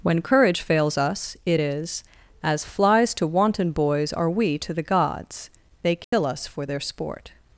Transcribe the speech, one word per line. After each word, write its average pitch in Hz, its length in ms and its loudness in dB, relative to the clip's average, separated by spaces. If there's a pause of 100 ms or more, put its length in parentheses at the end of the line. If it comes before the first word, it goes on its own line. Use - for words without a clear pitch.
When 170 200 0
Courage 254 380 4
fails 151 360 0
us, 143 480 -2
it 165 160 2
is 147 460 -4 (360)
"as 156 220 0
flies 214 520 4
to 170 120 0
wanton 185 460 2
boys 147 400 0
are 165 180 0
we 180 280 0
to - 140 -8
the 160 100 -2
gods. - 680 -2 (320)
They 170 140 0
kill 185 280 0
us 127 220 -4
for 147 180 -8
their 139 140 -4
sport." - 540 -10 (240)